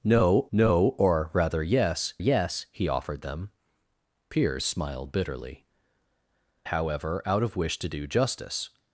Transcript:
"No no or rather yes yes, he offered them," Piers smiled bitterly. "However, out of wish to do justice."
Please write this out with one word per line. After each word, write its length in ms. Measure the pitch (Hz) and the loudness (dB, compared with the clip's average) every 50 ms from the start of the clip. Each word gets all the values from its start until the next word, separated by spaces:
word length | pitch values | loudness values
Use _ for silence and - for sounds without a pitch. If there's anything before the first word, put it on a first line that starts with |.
| - | 4
"No 420 | 104 117 113 92 87 92 117 - - | 6 6 6 6 6 6 4 2 2
no 440 | - 104 110 110 87 85 95 110 - - | 2 4 4 4 6 4 4 2 4 4
or 320 | 98 92 85 80 78 80 | 4 4 4 2 0 0
rather 300 | - 90 82 80 - 80 | 0 2 2 2 0 -2
yes 520 | 78 82 113 127 107 85 80 - - - - | 0 0 2 2 2 0 -2 -4 -6 -8 -8
yes, 480 | - 90 123 139 107 87 85 - - - _ | -2 0 2 2 2 0 -2 -4 -10 -12 _
he 160 | _ - 95 | _ -4 -2
offered 340 | 78 67 65 - - 73 - | 0 0 -2 -4 -6 -10 -8
them," 300 | - 69 69 80 98 104 _ _ _ _ _ _ _ _ _ _ _ _ _ _ _ _ | -8 -8 -8 -8 -10 -12 _ _ _ _ _ _ _ _ _ _ _ _ _ _ _ _
Piers 360 | - 156 139 78 65 65 - | -2 0 0 0 -2 -2 -6
smiled 460 | - - 87 76 71 67 64 67 69 | -4 -4 -4 -4 -4 -6 -8 -10 -4
bitterly. 540 | - 98 90 - 67 62 60 65 - - _ _ _ _ _ _ _ _ _ _ _ _ _ _ _ _ _ _ _ _ _ | -2 -2 -2 -2 -6 -8 -10 -12 -14 -16 _ _ _ _ _ _ _ _ _ _ _ _ _ _ _ _ _ _ _ _ _
"However, 540 | - 85 82 82 80 76 - - 80 82 - - | -4 -2 -2 -2 -2 -4 -4 -4 -4 -4 -4 -2
out 160 | 95 98 107 | 0 0 0
of 140 | - 78 - | 0 -2 -2
wish 220 | 90 82 76 - - | -2 -2 -2 -4 -6
to 100 | - 82 | -6 -6
do 180 | 78 73 71 | -6 -6 -8
justice." 640 | 69 - 113 135 131 - - - - - - - - _ _ _ _ | -2 0 0 0 0 -2 -8 -10 -10 -8 -10 -10 -12 _ _ _ _